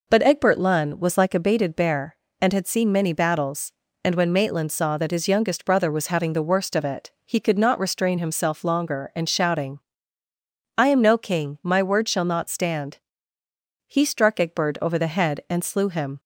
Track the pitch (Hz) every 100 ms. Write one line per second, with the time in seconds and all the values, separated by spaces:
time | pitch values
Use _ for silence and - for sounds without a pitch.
0 | _ 220 233 294 233 - 185 175 147 -
1 | 180 - 190 180 180 220 185 160 170 143
2 | 143 _ _ _ 190 196 180 226 226 196
3 | 196 151 170 170 139 147 - _ _ _
4 | 185 170 175 185 214 160 156 - 160 151
5 | 165 170 180 196 214 170 - 190 170 151
6 | - 170 165 160 156 190 - 165 143 135
7 | - _ _ 226 - 196 220 - 190 -
8 | 185 175 165 - 165 156 170 170 170 139
9 | 139 170 165 - 175 156 135 139 _ _
10 | _ _ _ _ _ _ _ - 262 277
11 | 214 226 - 170 147 147 175 185 190 202
12 | 226 196 175 170 - - 175 156 143 -
13 | _ _ _ _ _ _ _ _ _ 269
14 | 285 - 214 214 170 - 151 147 165 165
15 | 160 170 165 147 _ 175 - 202 196 165
16 | 139 139